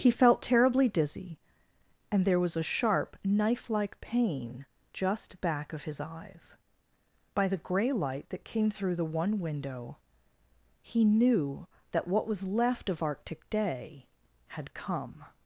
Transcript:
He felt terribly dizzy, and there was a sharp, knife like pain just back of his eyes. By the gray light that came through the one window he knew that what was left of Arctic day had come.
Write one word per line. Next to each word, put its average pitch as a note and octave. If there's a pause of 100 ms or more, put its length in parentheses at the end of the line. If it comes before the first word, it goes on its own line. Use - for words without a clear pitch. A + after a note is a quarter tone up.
He B3+
felt A#3+
terribly B3+
dizzy, E3 (720)
and F#3+
there F3+
was F3
a E3
sharp, -
knife G#3
like G#3
pain C#3 (280)
just -
back D3+
of D3+
his -
eyes. E3 (800)
By G3
the F#3
gray G3+
light C#3+
that -
came G#3+
through F#3
the E3
one E3
window C#3 (840)
he A3+
knew G#3 (240)
that -
what F#3
was G3
left A#3
of E3+
Arctic -
day C#3 (400)
had -
come. C3+ (220)